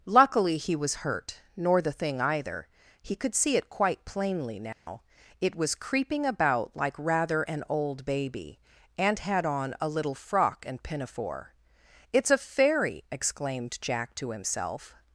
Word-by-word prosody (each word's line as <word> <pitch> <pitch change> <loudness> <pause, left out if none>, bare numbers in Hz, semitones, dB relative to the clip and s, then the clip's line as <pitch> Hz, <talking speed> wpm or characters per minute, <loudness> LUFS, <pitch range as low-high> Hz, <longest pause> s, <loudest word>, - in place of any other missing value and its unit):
Luckily, 215 -6 +7
he 165 +3 -1
was 145 -2 0
hurt, - - -5
nor 180 +1 +4
the 155 -3 -1
thing 145 -2 -3
either; 150 +3 -1 0.4
he 200 - -4
could 225 +1 -3
see 300 +3 +5
it 480 - +1
quite - - +1
plainly 180 - -3
now: 110 +1 -11 0.4
it 185 0 0
was 155 -4 +1
creeping 275 +2 -1
about 175 - +2
like 140 0 -1
rather 165 +1 +1
an 155 -2 -4
old 145 -3 -2
baby, 140 -2 -4 0.4
and 200 +3 +3
had 185 -2 0
on 135 -4 -2
a 155 - 0
little 150 -3 -2
frock 195 +8 +1
and 130 -2 -9
pinafore. 140 -6 -7 0.6
"It's 265 +2 +4
a 275 - +8
fairy!" 280 +4 +2
exclaimed 130 -4 -3
Jack 120 -2 -3
to 125 -4 -5
himself. 105 -4 -4
155 Hz, 155 wpm, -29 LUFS, 140-195 Hz, 0.6 s, a